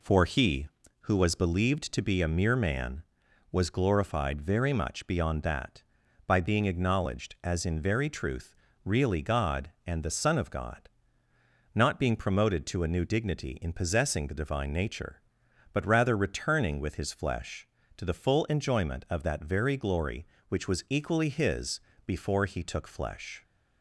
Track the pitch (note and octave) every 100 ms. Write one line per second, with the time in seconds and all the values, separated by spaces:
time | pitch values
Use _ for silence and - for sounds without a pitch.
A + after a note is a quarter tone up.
0 | - G2 E2+ - A2+ C2+ D2 _ - _
1 | - G2+ F2 - F2 F2 A#2 D3 - -
2 | G2+ F#2 D#2+ E2 G#2 B2+ F#2 C2 B1+ C2+
3 | - _ _ _ _ F2+ F2 - F#2 G2+
4 | G2 D#2+ C#2 C#2+ D2 G#2+ C3+ C3 C#2+ -
5 | - F2 D#2+ D#2 E2 C#2+ - - _ _
6 | _ _ - F#2 F2+ G#2 G2+ F2 F#2 F#2+
7 | D#2 B1+ - - F2 E2+ F2 D#2+ E2+ A2+
8 | D3 - D2 C2 - _ _ _ F#2 A2+
9 | C3+ E2+ C#2 A#2 F#2 C2+ C2 _ - E2+
10 | D#2 - D3+ D#3+ E2+ C2+ A#1+ - - _
11 | _ _ _ _ _ _ _ G#2 C3 -
12 | C3 A2 - G2 G#2+ F2 - F#2+ E2 F2+
13 | E2+ G#2+ G#2+ D#2+ C2+ - E2 - E2+ G#2+
14 | C#3 - C#2+ C#2 D2+ D2 C#2 D#2 G#2 -
15 | - - _ _ _ _ - G#2 F#2 A2+
16 | B2 G#2+ G2 - - D#3 F#2+ C#2+ D2 -
17 | C#2+ - D2 A#1+ - - - _ _ -
18 | F2 - - C#3+ - D3+ C#3+ A#2+ D#2+ B1+
19 | - F2 D#2 D2 D2+ F#2+ B2+ C#3 G2+ F2
20 | D2 A#1+ - _ _ F#2+ - F2+ - C#3
21 | D3 E3 D#3 C3+ C3 B1 B1 - _ _
22 | - F2+ - G2 G2+ - E2+ F2 - -
23 | A#1+ - - - _ _ _ _